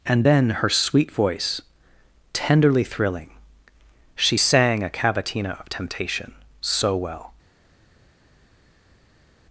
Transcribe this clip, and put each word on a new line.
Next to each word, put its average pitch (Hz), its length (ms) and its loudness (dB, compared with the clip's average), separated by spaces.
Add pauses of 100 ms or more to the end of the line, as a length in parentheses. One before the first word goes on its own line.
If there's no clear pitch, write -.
And 120 200 2
then 139 260 4
her 107 200 -2
sweet - 420 0
voice, - 500 -2 (720)
tenderly 147 520 4
thrilling, 90 460 -4 (840)
she - 240 0
sang 120 460 2
a 90 60 -4
cavatina 104 720 -4
of - 80 -20
temptation - 640 -8 (260)
so - 340 -2
well. 87 380 -8 (2250)